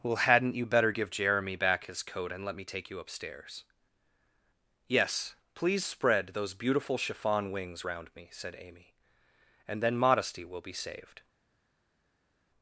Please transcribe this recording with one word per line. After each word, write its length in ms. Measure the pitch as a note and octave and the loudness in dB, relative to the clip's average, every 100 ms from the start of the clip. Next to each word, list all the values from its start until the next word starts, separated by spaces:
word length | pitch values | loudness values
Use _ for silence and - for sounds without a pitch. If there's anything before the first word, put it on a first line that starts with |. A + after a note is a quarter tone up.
Well, 120 | A#2+ A2+ | 0 2
hadn't 380 | - A#2+ B2 | 6 6 6
you 100 | B2 | -2
better 260 | A#2 A#2 A2 | 2 4 4
give 200 | G#2 G2+ | 2 -4
Jeremy 460 | - G2 G2+ F#2+ F#2 | 0 2 4 0 0
back 300 | F#2 F#2 - | 2 2 -2
his 160 | F2+ | -10
coat 300 | - G2 F2+ | -8 -6 -4
and 140 | F#2 G2+ | -4 -6
let 100 | F#2 | -8
me 80 | |
take 260 | F#2+ F#2+ - | -8 -10 -8
you 100 | F#2 | -12
upstairs?' 640 | - - D#2+ C#2+ - - _ _ _ _ _ _ _ _ _ _ _ _ _ | -10 -10 -10 -12 -14 -18 _ _ _ _ _ _ _ _ _ _ _ _ _
'Yes, 480 | A#2+ F#2+ - - - _ | 2 2 -2 -8 -14 _
please 320 | - E3+ G3 | -2 0 0
spread 440 | - - C3 G#2 F#2 | -4 0 4 4 2
those 260 | G2+ G2+ | -4 -6
beautiful 440 | F#2+ B2 C3+ - B2+ | -2 0 0 0 -2
chiffon 520 | - G#2+ G#2+ G#2 G2+ | -2 -2 0 0 0
wings 340 | G2 F2+ E2+ | -4 -6 -8
round 280 | F2+ F2 D#2+ | -6 -8 -10
me,' 140 | - E2+ | -18 -18
said 240 | - F#2 E2+ | -12 -12 -12
Amy,' 360 | F2+ F2 - _ _ _ _ _ _ _ - | -18 -18 -20 _ _ _ _ _ _ _ -10
and 160 | G#2+ | 0
then 140 | A2+ A#2+ | 0 4
modesty 480 | B2+ B2 - - | 6 4 2 -10
will 160 | E2+ F2+ | -10 -10
be 120 | F#2+ | -10
saved. 500 | F2+ - - - - _ _ _ _ _ _ _ _ _ _ _ _ _ _ | -10 -10 -10 -14 -20 _ _ _ _ _ _ _ _ _ _ _ _ _ _